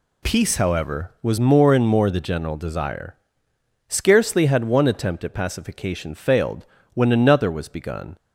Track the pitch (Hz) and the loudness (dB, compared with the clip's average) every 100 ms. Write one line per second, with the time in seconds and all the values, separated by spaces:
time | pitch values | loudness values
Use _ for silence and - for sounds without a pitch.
0 | _ _ - 226 220 - 92 85 71 73 | _ _ -2 -2 0 0 0 0 -2 -6
1 | 90 _ 117 110 123 143 143 135 113 110 | -8 _ -4 0 4 6 6 4 4 2
2 | 104 90 80 87 80 78 82 80 73 50 | 2 -2 -4 -4 -4 -6 -6 -6 -6 -8
3 | - _ _ _ _ _ _ _ _ - | -14 _ _ _ _ _ _ _ _ -2
4 | - 208 220 180 147 135 113 127 143 104 | 4 4 4 0 2 2 2 2 2 0
5 | 98 85 85 - 90 - 95 - 98 90 | -6 -6 -8 -6 -6 -8 -14 -10 -8 -8
6 | - - - 127 65 60 - _ _ - | -10 -8 0 0 0 -8 -18 _ _ -2
7 | 120 117 123 147 98 78 - 82 78 53 | 2 4 4 4 0 -6 -10 -12 -10 -12
8 | 50 87 _ | -14 -20 _